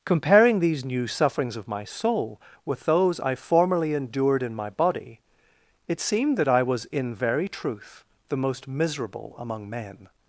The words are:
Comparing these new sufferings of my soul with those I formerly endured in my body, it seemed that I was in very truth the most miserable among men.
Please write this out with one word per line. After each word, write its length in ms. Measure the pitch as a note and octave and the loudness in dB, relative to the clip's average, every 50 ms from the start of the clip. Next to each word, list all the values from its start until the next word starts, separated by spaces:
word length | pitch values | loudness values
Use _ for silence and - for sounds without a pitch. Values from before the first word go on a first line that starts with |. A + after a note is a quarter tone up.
| _ | _
Comparing 540 | - F3+ D#3 - D3 G3 G#3 A3+ A#3+ A3+ F#3+ | 0 0 0 4 6 8 8 8 8 4 4
these 260 | E3+ E3+ D#3+ C#3+ B2+ | 2 0 0 -2 -4
new 220 | C3+ B2+ B2 B2 | -4 -2 -2 -2
sufferings 480 | A2+ - - D#3 C#3 - - C3+ A#2+ G#2+ | -4 0 0 0 2 2 -2 -4 -4 -4
of 120 | A#2 G2 | -10 -8
my 160 | A2+ G#2+ G2+ G#2 | -6 -6 -6 -6
soul 560 | - - - - A#3 A#3+ F#3 A#2+ A2+ G#2+ _ - - - _ _ | -10 -10 -2 -2 0 0 0 -2 -4 -8 _ -20 -20 -20 _ _
with 200 | - C3+ - - | -6 -6 -4 0
those 340 | - D#3 F3 F#3+ F#3 E3+ | 2 2 4 4 2 0
I 180 | - - C3+ C3 | -2 -4 -4 -4
formerly 580 | - - - E3+ E3 F3+ F#3 F#3 E3+ D#3+ D#3 D3+ | -4 -2 2 4 4 4 4 2 0 0 0 -2
endured 500 | C#3+ C3+ A#2 A2 C3+ C3+ C#3 C3+ C3 B2+ | -2 -4 -4 -2 2 2 2 2 2 0
in 100 | A#2 A2+ | -4 -6
my 160 | A2 G#2 G#2 | -6 -6 -6
body, 500 | G2+ - D#3+ F3+ F3 - - B2 A2+ _ _ _ _ _ _ _ _ _ _ _ _ _ _ | -2 0 0 0 0 -2 -10 -12 -20 _ _ _ _ _ _ _ _ _ _ _ _ _ _
it 120 | - E3+ - | -6 -6 -4
seemed 380 | - - G#3+ A3 C4 D4+ C#4 | -2 -2 0 0 2 2 2
that 100 | G#3 D3+ | 2 2
I 160 | C3 B2 B2+ B2+ | 4 4 4 4
was 220 | B2 B2+ A#2 - | 2 -2 -2 -4
in 300 | - - C#3+ B2+ A#2+ A#2 | -6 -4 -4 -4 -4 -4
very 320 | F#2 B2 A#2 A#2+ C#3+ F3+ | -2 -2 0 0 0 -2
truth 560 | G3 - - - D3+ A2+ G2+ - - - - _ _ _ _ _ _ | -4 -8 -6 -6 -6 -6 -6 -12 -20 -20 -20 _ _ _ _ _ _
the 80 | D3 | -4
most 300 | C3+ C3 C3+ B2+ - - | -2 -2 -2 -4 -4 -8
miserable 680 | C3+ C3 C#3+ D#3+ E3 D3 C#3+ A#2+ G2+ G2 A2 A2 - - - | -8 -4 -2 -2 -2 -2 -6 -8 -8 -8 -12 -12 -12 -12 -12
among 280 | B2 A#2 A2 G#2+ G#2 G2+ | -8 -8 -8 -8 -8 -8
men. 400 | A2 A#2+ A2 G2+ G2+ - - - _ _ _ | -8 -8 -8 -10 -14 -18 -20 -20 _ _ _